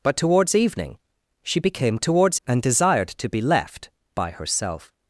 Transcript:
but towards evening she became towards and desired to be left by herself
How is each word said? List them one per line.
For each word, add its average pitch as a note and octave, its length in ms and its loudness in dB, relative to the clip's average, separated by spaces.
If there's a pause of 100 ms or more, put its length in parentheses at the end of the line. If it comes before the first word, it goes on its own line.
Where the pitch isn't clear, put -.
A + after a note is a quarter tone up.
but C#3+ 140 0
towards F3+ 380 2
evening G#3 420 0 (460)
she - 160 -4
became A#2+ 420 0
towards F3 440 2
and B2 160 0
desired C3 460 2
to - 200 -10
be A2 120 -2
left C3+ 500 -2 (240)
by F2 160 -4
herself D#2+ 640 -8 (160)